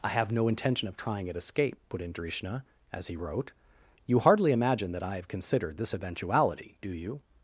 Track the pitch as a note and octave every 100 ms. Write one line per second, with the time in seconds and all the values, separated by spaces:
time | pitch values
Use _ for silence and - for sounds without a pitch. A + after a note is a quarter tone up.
0 | G#2+ A#2 G#2+ A2+ A2+ A2 C3 B2 G#2 -
1 | - G#2 F2+ E2+ - - C#3+ - _ F2+
2 | F2 E2 E2 - F#2 B2 C3 _ _ F2+
3 | F2+ E2+ E2 F#2 - _ _ - _ _
4 | - B2 D#3+ G#3+ E3+ A#2+ A#2+ A#2+ F#2+ F2+
5 | F#2+ F#2+ F#2 G2 - C3 D#2+ D#2 A2+ F2+
6 | F#2 E2+ F2+ B2+ B2+ D#2 - _ G2 E2+
7 | F2 C#3+ _ _